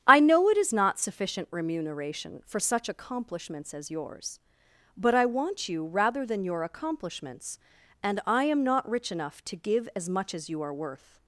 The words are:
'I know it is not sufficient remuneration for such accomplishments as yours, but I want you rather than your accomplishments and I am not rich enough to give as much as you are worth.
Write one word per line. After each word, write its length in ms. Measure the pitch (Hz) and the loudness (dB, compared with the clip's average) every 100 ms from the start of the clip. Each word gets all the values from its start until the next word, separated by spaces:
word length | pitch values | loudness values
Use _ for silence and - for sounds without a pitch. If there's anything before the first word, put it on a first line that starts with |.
| - | 10
'I 140 | 285 | 10
know 280 | 302 330 392 | 10 8 6
it 80 | 415 | 4
is 160 | 403 | 2
not 260 | 220 196 - | 4 2 2
sufficient 480 | - - 196 - - | -6 -4 -6 -4 -6
remuneration 880 | 170 165 165 156 147 147 156 165 160 | -4 -2 -2 -4 -6 -6 -8 -12 -14
for 140 | - 202 | -8 -4
such 300 | - 233 - | 0 -2 -4
accomplishments 840 | 185 - 247 233 170 - 156 147 | -12 -8 -10 -8 -10 -8 -12 -10
as 180 | 147 147 | -12 -8
yours, 480 | 160 143 - - - _ _ _ _ _ - | -8 -8 -10 -12 -12 _ _ _ _ _ -2
but 160 | 240 | 2
I 120 | 247 | 4
want 440 | 247 247 320 403 - | 2 0 -2 -4 -6
you 160 | 165 | -4
rather 400 | 160 185 220 254 | -2 2 2 0
than 180 | 233 214 | -4 -4
your 200 | 185 170 | -2 -4
accomplishments 960 | 165 - 320 311 175 - 143 120 - - _ _ _ _ | -4 -6 -6 -4 -6 -8 -12 -12 -12 -14 _ _ _ _
and 200 | 202 202 | -4 -2
I 200 | - 240 | 0 0
am 180 | 294 294 | 2 2
not 260 | 254 262 - | 2 0 0
rich 220 | 240 - | -4 -4
enough 320 | 170 151 - | -6 -6 -8
to 100 | - | -12
give 340 | 175 208 226 226 | -8 0 0 0
as 140 | 196 175 | -8 -4
much 240 | 185 190 | -4 -4
as 160 | 170 151 | -8 -6
you 120 | 156 | -6
are 120 | 147 | -4
worth. 440 | 143 151 131 _ _ | -6 -8 -10 _ _